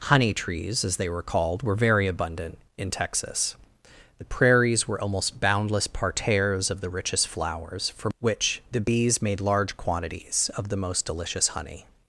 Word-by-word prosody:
Honey 130 -8 +5
trees, 95 +6 -2
as 95 -1 0
they 95 - -2
were 85 0 -5
called, 85 +1 -2
were 100 - 0
very 105 -3 +4
abundant 80 -2 -5 0.2
in - - -6
Texas - - -1 0.6
The - - -15
prairies 120 -2 +5
were 100 -3 -4
almost 100 -3 -2
boundless 100 +1 +2
parterres 100 -3 0
of 100 0 -6
the 90 - -5
richest 95 +1 +1
flowers, 80 0 -4
from - - -4
which - - +1
the 125 - -1
bees 120 +2 +2
made 100 -3 -1
large 100 -1 0
quantities - - -1
of 100 - -6
the 100 - -3
most 90 -2 -1
delicious - - 0
honey. - - -11
100 Hz, 165 wpm, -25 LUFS, 90-110 Hz, 0.6 s, Honey